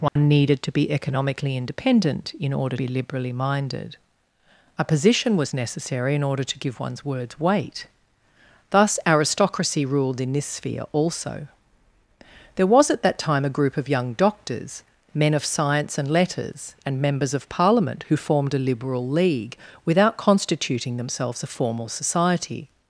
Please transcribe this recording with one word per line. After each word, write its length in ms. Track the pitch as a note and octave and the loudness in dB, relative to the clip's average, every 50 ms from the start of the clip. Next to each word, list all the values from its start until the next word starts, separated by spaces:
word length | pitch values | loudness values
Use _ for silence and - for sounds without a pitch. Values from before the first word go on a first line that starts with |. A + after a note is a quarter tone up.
One 260 | D#3+ C#3+ _ D3 D3 | 0 0 _ 4 4
needed 360 | D3 D3 D3 C#3+ C#3 D3 C3+ - | 6 6 6 6 4 2 0 0
to 80 | - | -4
be 200 | - C#3+ D3 - | 0 0 0 0
economically 640 | D3+ C#3 - - C3+ C3+ C3+ C#3 C3 - C#3+ C#3 C3 | -2 -4 -2 -2 -2 -2 -2 -2 -4 -4 -4 -4 -4
independent 760 | B2+ B2 A#2+ - - - C4 B3+ A3+ F3+ D3+ B2+ - - - - D4 | -4 -6 -6 -8 -2 2 4 4 6 4 4 0 -2 -8 -10 -8 -4
in 140 | E3 C3+ C#3 | -4 -2 -2
order 220 | C#3 C3+ B2+ - | -2 -2 -2 -2
be 120 | A#2+ C3+ B2 | -4 -4 -2
liberally 440 | B2+ C3 B2 - - C3 B2+ B2+ | -2 -4 -4 -4 -6 -6 -6 -4
minded; 680 | B2 B2+ C3 C3+ C#3 C#3 C#3 C3+ - G2+ G2 - - _ _ _ _ _ _ _ _ _ _ _ _ _ _ _ _ - | -4 -2 -2 0 0 -2 -2 -4 -6 -8 -10 -12 -14 _ _ _ _ _ _ _ _ _ _ _ _ _ _ _ _ -4
a 40 | - | 0
position 520 | - D#3+ C#3+ C#3+ G#3 B3 - - B3 G#3+ | 2 2 4 6 4 4 6 2 2 2
was 180 | E3+ C#3 - - | 2 2 0 -2
necessary 640 | C3 A#2+ - - D#3 - - C#3 B2+ B2 C3+ C#3+ | -4 -4 -4 -6 -10 -6 -6 -4 -2 0 0 0
in 80 | D3 C#3+ | 0 0
order 180 | C#3 C#3 C3 | 0 0 -2
to 160 | C3 - - C3+ | -2 -6 -6 -6
give 220 | - C#3+ A2+ - | -6 -6 -6 -4
one's 240 | C3 B2+ B2 A#2+ - | -8 -8 -8 -8 -6
words 340 | C#3+ C3+ B2+ B2 A#2 - - | -6 -6 -6 -8 -10 -8 -2
weight; 480 | D#3 F3 G3+ F#3+ - - _ - - _ _ _ _ _ _ _ _ _ _ _ _ _ _ _ _ _ | 0 0 2 0 -2 -6 _ -16 -18 _ _ _ _ _ _ _ _ _ _ _ _ _ _ _ _ _
thus 260 | - G3 G#3+ G#3 - - - | 4 4 4 4 2 0 2
aristocracy 800 | F3 D#3+ D3+ D#3 - - - G3+ F3+ - - E3 - - D#3+ C#3 | 4 4 4 4 2 2 2 2 0 2 -2 -4 -2 0 -2 0
ruled 340 | C3 C#3 C#3+ C3+ C3 B2+ A#2+ | 2 2 2 2 0 0 -2
in 120 | C3 B2+ | -2 -2
this 160 | C3+ C#3+ C#3+ - | -2 -2 -4 -4
sphere 380 | - - - B2 A#2 A#2+ - - | -10 -8 -8 -6 -6 -6 -8 -4
also. 540 | - D3+ D#3 E3+ - - - - - - D3+ - _ _ _ _ _ _ _ _ _ _ _ _ _ _ - - - - - - _ | -2 0 0 0 -2 -4 -8 -8 -8 -10 -12 -14 _ _ _ _ _ _ _ _ _ _ _ _ _ _ -20 -20 -20 -20 -20 -10 _
There 100 | - F#3+ | 0 4
was 240 | F#3 A3+ C4+ D4 - | 6 6 6 6 4
at 140 | D#4 - - | 2 0 0
that 160 | F#3 F3+ - | 0 0 0
time 240 | - D#3+ D3 C#3 C#3 | -2 0 0 0 0
a 120 | C#3+ C3 | -2 0
group 220 | D3 C#3+ C3+ - D#3 | 0 0 0 0 -4
of 100 | B2+ B2 | -2 -2
young 260 | C#3+ B2+ B2 B2 A#2 | -2 -2 -2 -4 0
doctors, 680 | - F#3 G#3 - - _ - B2 - - C3+ - - _ _ _ _ _ _ _ | 2 2 2 2 -2 _ -8 -8 -8 -8 -12 -14 -16 _ _ _ _ _ _ _
men 220 | D3 D3+ D3+ D3+ | 2 2 2 2
of 100 | D3 - | 0 -2
science 540 | - - - D3+ C#3+ C#3+ D3 D3 - - - | -2 -2 0 0 2 2 0 -2 -2 -4 -4
and 100 | C#3 C3+ | -2 0
letters, 640 | D#3 E3+ F#3 - - - - - - - - - - _ _ | 2 2 2 2 0 -8 -8 -8 -10 -14 -16 -18 -18 _ _
and 160 | D3 C3+ C3 | -4 -2 0
members 320 | C#3 C#3+ C#3+ C3+ C#3+ C3 | 0 0 0 0 -2 -2
of 160 | C#3 C3+ - _ | -2 -4 -6 _
parliament 580 | - - F3 F#3+ A#3 A#3+ F3+ A#2+ A#2 - - - | -2 2 4 4 4 4 2 -2 -4 -10 -4 -2
who 80 | D#3 | -2
formed 400 | C#3+ - - D#3 D3 C#3+ C#3 D3 | -2 0 0 0 0 2 0 0
a 100 | C3+ C3 | 0 0
liberal 420 | C3 B2+ A2+ C3 C3+ B2+ B2 B2 B2+ | 0 -2 -2 -4 -4 -4 -4 -4 -2
league 480 | C#3 E3 F#3 F#3 D3+ A#2+ G#2 B2 - _ - - - - _ | 0 2 2 2 0 -2 -4 -8 -12 _ -20 -20 -20 -6 _
without 320 | E3 E3 F#3 G#3 A3 - | 2 4 4 4 4 2
constituting 800 | - - G#3+ G3 G3 - - F3 D#3 - - C3+ A#2+ - C3 A#2+ | 2 4 4 4 4 2 -2 -4 -4 -2 -2 -2 -4 -2 -6 -6
themselves 480 | A#2+ A#2+ B2+ - - C3 B2 B2 - - | -6 -6 -8 -6 -4 -4 -4 -4 -8 -10
a 20 | |
formal 420 | - - - C#3 A#2 A2+ A#2 A#2 A2 | -12 -4 -2 -2 -2 -2 -4 -6 -8
society. 840 | - - C#3 - - F3 E3+ F3+ F3+ E3 - - A#2 - C#3+ _ _ _ _ | -8 -6 -6 -2 0 2 2 2 2 0 -2 -6 -10 -10 -10 _ _ _ _